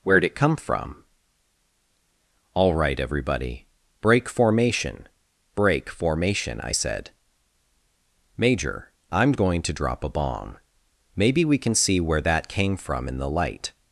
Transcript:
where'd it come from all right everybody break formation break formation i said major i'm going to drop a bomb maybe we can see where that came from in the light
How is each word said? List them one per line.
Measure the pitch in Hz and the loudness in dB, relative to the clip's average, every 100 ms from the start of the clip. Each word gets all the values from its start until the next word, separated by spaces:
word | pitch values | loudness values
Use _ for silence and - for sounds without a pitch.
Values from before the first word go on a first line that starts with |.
where'd | 95 95 | 4 4
it | 82 | 4
come | - 147 | 2 0
from | 156 - 57 - - _ _ _ _ _ _ _ _ _ _ _ _ _ _ _ | 0 -2 -4 -6 -16 _ _ _ _ _ _ _ _ _ _ _ _ _ _ _
all | 87 92 | 2 2
right | 80 76 65 | 4 0 -2
everybody | 64 73 69 65 62 60 _ _ _ _ | -4 -4 -2 -4 -6 -10 _ _ _ _
break | 107 120 - | 4 4 2
formation | - 113 110 120 - - - - _ _ _ _ | 2 2 4 2 0 -6 -10 -20 _ _ _ _
break | - 101 73 - | 0 2 2 -4
formation | - 85 80 90 101 - 57 | -4 -2 0 0 -2 -6 -8
i | 58 | -6
said | - 67 50 - _ _ _ _ _ _ _ _ _ _ _ _ - | -4 -4 -6 -10 _ _ _ _ _ _ _ _ _ _ _ _ 0
major | 117 117 64 50 - _ _ | 2 2 -2 -8 -16 _ _
i'm | 87 131 | 2 2
going | 131 95 85 | 4 2 0
to | 80 78 | -2 -4
drop | 67 62 | -4 -4
a | - | -4
bomb | 78 69 55 50 - _ _ _ _ _ - | -2 -2 -4 -10 -16 _ _ _ _ _ 0
maybe | 110 143 | 2 2
we | 160 139 | 2 2
can | 117 | 0
see | 110 - 92 | 0 2 2
where | 80 78 | 2 0
that | 78 80 - | 2 0 -2
came | - 98 95 | -2 -2 -2
from | - 65 65 | -4 -6 -4
in | 65 | -6
the | 69 | -2
light | 80 73 50 - _ _ | -2 -2 -6 -14 _ _